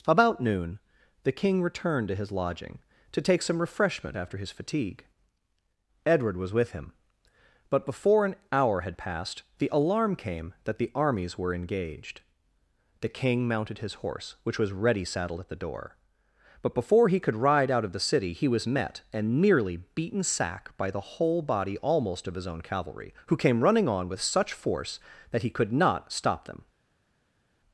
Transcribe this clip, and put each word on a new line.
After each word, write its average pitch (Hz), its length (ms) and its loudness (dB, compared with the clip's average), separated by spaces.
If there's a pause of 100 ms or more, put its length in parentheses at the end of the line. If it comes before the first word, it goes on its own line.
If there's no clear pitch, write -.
About 208 340 6
noon 95 380 0 (440)
the 135 80 2
king 190 300 2
returned 165 460 0
to 95 80 -2
his 101 160 -6
lodging, 87 480 -4 (320)
to - 100 0
take 180 220 4
some - 160 0
refreshment - 580 -2
after 90 220 -6
his 101 140 -8
fatigue. - 540 -6 (1000)
Edward 123 320 2
was 92 160 -4
with 117 180 2
him; 82 220 -12 (760)
but 139 160 0
before 202 400 4
an 190 120 -4 (160)
hour 120 280 2
had 87 160 -8
passed, 82 460 -8 (140)
the 139 160 0
alarm 190 420 2
came 85 380 -8 (100)
that 107 160 -4
the 117 160 0
armies 120 420 0
were 90 160 -2
engaged. 87 680 -6 (800)
The 110 80 -4
king 123 360 0
mounted 110 340 -2
his 104 160 -8
horse, - 500 -10
which 117 120 -2
was 104 140 0
ready 104 320 2
saddled 87 380 -6
at - 80 -16
the 90 120 -10
door; 67 360 -8 (640)
but - 140 -4
before 214 340 6
he 185 100 4
could 127 160 0
ride 135 340 4
out 120 140 4
of 101 80 -4
the 95 80 -6
city, 98 320 0
he 143 160 -2
was 117 180 2
met 120 360 -2 (100)
and 113 300 2
nearly 110 420 4 (120)
beaten 175 280 -4
sack - 540 -4
by 190 140 -2
the - 280 -8
whole 170 220 2
body 101 380 -2
almost 127 460 0
of 90 100 -6
his 92 120 -6
own 85 140 -8
cavalry, 82 520 -8 (140)
who 170 80 4
came 123 300 4
running 208 240 4
on 92 180 0
with 92 140 -6
such - 320 -2
force - 480 -6 (300)
that 117 120 -2
he 120 60 -2
could 110 240 0
not 127 400 2
stop - 320 -2
them. - 180 -16 (1120)